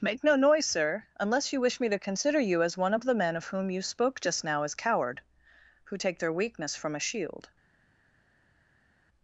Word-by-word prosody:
"'"Make 215 Hz, +6 st, -1 dB
no 300 Hz, 0 st, +6 dB
noise, 290 Hz, +2 st, +6 dB
sir, 160 Hz, +6 st, 0 dB, 0.2 s
unless 250 Hz, +9 st, +1 dB
you 270 Hz, -, 0 dB
wish 250 Hz, -2 st, +1 dB
me 245 Hz, -, +1 dB
to 200 Hz, -2 st, 0 dB
consider 200 Hz, +11 st, +1 dB
you 180 Hz, -, +2 dB
as 170 Hz, +1 st, -1 dB
one 185 Hz, +3 st, +1 dB
of 225 Hz, -, +1 dB
the 255 Hz, 0 st, +2 dB
men 170 Hz, -6 st, +1 dB
of 165 Hz, -, -5 dB
whom 190 Hz, -1 st, -4 dB
you 185 Hz, +1 st, -4 dB
spoke 245 Hz, +6 st, -1 dB
just 170 Hz, -1 st, 0 dB
now 150 Hz, -1 st, 0 dB
as 150 Hz, -, -4 dB
coward, 230 Hz, -, -1 dB, 0.6 s
who 200 Hz, -, -9 dB
take 190 Hz, -2 st, -3 dB
their 165 Hz, -2 st, 0 dB
weakness 175 Hz, -5 st, -3 dB
from 155 Hz, -1 st, -5 dB
a 150 Hz, -, -6 dB
shield. -, -, -5 dB
195 Hz, 200 wpm, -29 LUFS, 170-250 Hz, 0.6 s, no